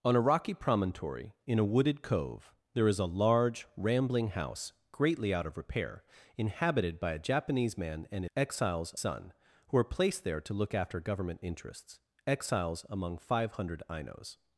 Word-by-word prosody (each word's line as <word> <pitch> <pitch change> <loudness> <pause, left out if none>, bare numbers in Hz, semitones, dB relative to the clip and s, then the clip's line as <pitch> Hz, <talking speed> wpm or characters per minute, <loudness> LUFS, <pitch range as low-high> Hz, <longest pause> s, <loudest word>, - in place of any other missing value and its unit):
On 125 0 +6
a 120 - +8
rocky 155 - +4
promontory 100 - -1
in 115 -2 +2
a 105 - +6
wooded 135 +7 +4
cove 65 - -3 0.2
there 110 -3 +5
is 105 -2 +4
a 90 -4 -1
large, 115 +4 +4
rambling 120 +2 +2
house, 95 - -5 0.2
greatly 145 -9 +2
out 85 -3 0
of 80 - -8
repair, - - -5 0.3
inhabited 110 - +1
by 85 - -1
a 80 - -4
Japanese 120 - +1
man 80 -1 -6
and 95 -3 -5
exiles 85 -11 0
son, - - -4 0.3
who - - +2
are 120 - +7
placed 185 +8 +1
there 75 - -2
to 90 +7 -7
look 105 0 -1
after 90 - -1
Government 90 -1 -4
interests, 85 -1 -10 0.3
exiles 85 -1 0
among 85 -4 -5
five 115 +3 0
hundred 90 -7 -6
Ainos. - - -10
105 Hz, 165 wpm, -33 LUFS, 85-125 Hz, 0.3 s, a